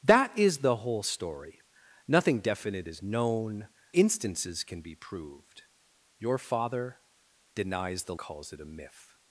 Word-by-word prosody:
That 235 +3 +7
is 200 -8 +5
the 130 -3 +3
whole 110 -2 -4
story. - - -5 0.5
Nothing - - +5
definite 95 -5 -3
is 80 0 -12
known; 110 0 -2 0.2
instances 175 - +2
can 85 -2 -12
be 80 0 -15
proved; 75 -2 -14 0.6
your 125 +4 0
father 125 0 -3 0.5
denies 90 -2 -3
the - - -7
calls 75 0 -12
it - - -14
a 75 - -14
myth. 75 -1 -17
105 Hz, 135 wpm, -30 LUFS, 90-125 Hz, 0.6 s, That